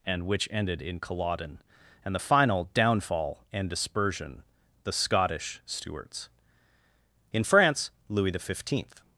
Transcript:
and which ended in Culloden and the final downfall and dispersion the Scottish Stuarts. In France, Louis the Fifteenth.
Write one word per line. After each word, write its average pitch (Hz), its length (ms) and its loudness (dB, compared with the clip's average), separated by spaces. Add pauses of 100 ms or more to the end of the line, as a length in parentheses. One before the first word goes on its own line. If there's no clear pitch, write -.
and 90 200 -2
which 98 260 -2
ended 92 300 -2
in 87 180 -8
Culloden 85 640 -6 (440)
and 95 100 -2
the 92 40 -2
final 107 560 4
downfall 98 760 2
and 98 180 -4
dispersion 87 760 -4 (400)
the 98 100 -6
Scottish - 720 0
Stuarts. - 640 -10 (1040)
In 110 100 2
France, 165 500 4 (200)
Louis 98 220 2
the 87 80 -4
Fifteenth. - 640 -6 (140)